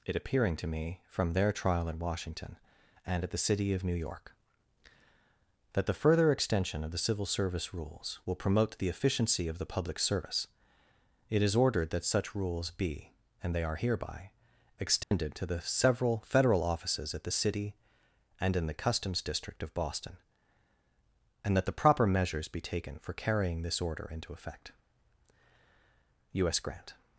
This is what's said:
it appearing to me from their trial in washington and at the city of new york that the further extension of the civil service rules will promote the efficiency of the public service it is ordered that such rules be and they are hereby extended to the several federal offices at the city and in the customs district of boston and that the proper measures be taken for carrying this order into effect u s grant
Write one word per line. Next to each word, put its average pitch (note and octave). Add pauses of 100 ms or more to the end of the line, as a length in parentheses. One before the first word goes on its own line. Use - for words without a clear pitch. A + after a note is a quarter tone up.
it E2+
appearing G#2+
to -
me D#2+
from E2+
their G2
trial F2
in E2
washington E2 (480)
and F2+
at F2
the -
city G2+
of F#2
new F2+
york E2+ (1400)
that G2
the G2+
further D#3+
extension F#2+
of D#2+
the F2
civil G2+
service F#2
rules -
will F#2
promote G#2+
the F#2
efficiency A2
of D#2+
the F2
public E2+
service - (800)
it G#2+
is G#2
ordered A2
that E2+
such -
rules F2
be - (280)
and F2
they E2+
are D#2
hereby A2 (480)
extended -
to F#2
the E2+
several A#2+
federal A#2+
offices E2+
at D#2+
the F2+
city G#2 (640)
and F#2
in E2+
the D#2
customs -
district -
of D#2+
boston E2 (1300)
and G2+
that F#2
the G2+
proper D3
measures F#2
be E2+
taken -
for -
carrying F#2+
this E2
order D#2
into D#2+
effect - (1600)
u F#2
s -
grant - (240)